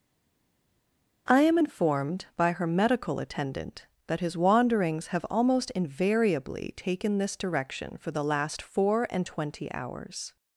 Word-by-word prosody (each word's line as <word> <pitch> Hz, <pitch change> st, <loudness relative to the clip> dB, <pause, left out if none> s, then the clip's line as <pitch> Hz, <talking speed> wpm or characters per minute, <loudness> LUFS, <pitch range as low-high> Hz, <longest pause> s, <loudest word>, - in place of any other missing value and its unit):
I 255 Hz, +2 st, +8 dB
am 325 Hz, +2 st, +6 dB
informed 170 Hz, -, 0 dB
by 170 Hz, 0 st, +3 dB
her 175 Hz, -1 st, -3 dB
medical 195 Hz, -, +2 dB
attendant, 135 Hz, -2 st, -7 dB, 0.2 s
that 165 Hz, +2 st, -3 dB
his 170 Hz, -1 st, -3 dB
wanderings 190 Hz, -4 st, +4 dB
have 175 Hz, -, -3 dB
almost 250 Hz, +3 st, +2 dB
invariably 185 Hz, -, 0 dB
taken 200 Hz, +3 st, -2 dB
this 200 Hz, 0 st, -1 dB
direction 155 Hz, -9 st, -4 dB
for -, -, -8 dB
the 155 Hz, -2 st, -3 dB
last 150 Hz, 0 st, -1 dB
four 210 Hz, +4 st, +1 dB
and 180 Hz, -2 st, -2 dB
twenty 155 Hz, -3 st, -7 dB
hours. -, -, -8 dB
180 Hz, 130 wpm, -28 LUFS, 160-220 Hz, 0.2 s, I